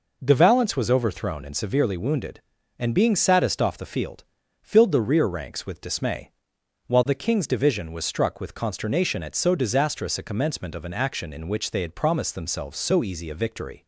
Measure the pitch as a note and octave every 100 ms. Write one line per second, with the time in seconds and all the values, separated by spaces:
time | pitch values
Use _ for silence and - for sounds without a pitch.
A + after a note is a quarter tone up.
0 | _ _ C3 C3 F3+ B3+ A#3 - G#2+ B2+
1 | A#2 - G#2 D#2 C#2 D2 G2 C3+ A#2+ F2+
2 | A2 D3 D#2+ - _ _ _ _ A#2+ B2
3 | A#3 G3+ - F#3 C3+ - A2 - F#2 C#3
4 | F2 - _ _ _ _ _ G#3 A3+ C#3+
5 | G#2+ D#3+ A2+ E2+ C#2 - - F2+ F2 -
6 | C3 F#2 - _ _ _ _ _ - B2
7 | B2 C#3 - A3+ D#3 A2+ C#3+ G#2 E2 E2
8 | - - G#2+ - F#2 - A2+ - G#2+ D3
9 | F#3 F#2+ D#2 - F3 F3 A2 B2+ D3+ -
10 | F2+ - - G2+ D#3 - F2 D#2+ E2 F#2
11 | C3+ - E2 D2 E2 G#2+ - G#2 E2+ -
12 | D3+ E3 - - E2 - C#2 - - F#3
13 | G#2+ E2+ E2 D#2 A2+ - C#2 -